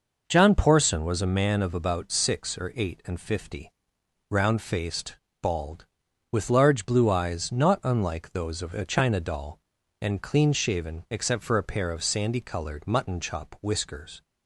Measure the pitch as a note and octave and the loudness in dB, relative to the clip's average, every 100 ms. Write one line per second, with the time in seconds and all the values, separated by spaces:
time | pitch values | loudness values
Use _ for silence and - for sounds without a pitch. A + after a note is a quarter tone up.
0 | _ _ _ E3+ G3+ G3 - D#3 D3 E2 | _ _ _ 6 8 6 6 6 4 0
1 | D#2+ F2 F#2 F#2+ G2+ G#2 F#2 F2+ F2 F2 | -2 0 0 2 2 2 0 -2 -2 -2
2 | - - - A2 - - F2+ - F#2+ - | -4 -2 -2 -2 -6 -8 -8 -4 -4 -4
3 | - F2 - G#2+ - C#2+ - _ _ _ | -10 -10 -4 -6 -4 -14 -14 _ _ _
4 | _ _ _ G2+ G#2 A2+ - F#2+ E2 - | _ _ _ 2 2 0 0 -4 -2 -6
5 | - - _ _ F2+ E2 D2 D#2+ - _ | -10 -16 _ _ -4 -4 -6 -14 -18 _
6 | _ _ _ A2+ - B2 C#3+ D3 - B2 | _ _ _ -4 2 4 6 4 2 4
7 | A2+ F#2 F2 E2+ - B2 D#3 G3 C3 A#2+ | 4 2 0 -4 -4 2 2 2 0 0
8 | F2+ E2 - - E2 E2 F2 G#2 - - | 0 -2 -6 -6 -6 -6 -6 -6 -2 0
9 | C3 G2 E2+ D2+ C#2+ - _ _ _ _ | 2 0 -2 -6 -8 -14 _ _ _ _
10 | G#2+ G2 - C#3+ D3+ C#3+ - F2+ D#2+ E2 | -4 -4 0 2 4 2 -2 -2 -4 -10
11 | - G#2+ - B2 - A2 - G#2+ F2 E2 | -8 -6 -2 -4 0 -2 0 -4 -2 -2
12 | - G#2+ G#2+ B2 - F#2 D#2 D2 - A#2+ | -4 -2 -2 -4 -6 -8 -6 -8 -2 -2
13 | - F2+ - D#2 D#2 - G#2 G#2 - D2 | -2 -6 -6 -8 -10 -8 -4 -4 -4 -12
14 | D#2+ - _ _ | -16 -20 _ _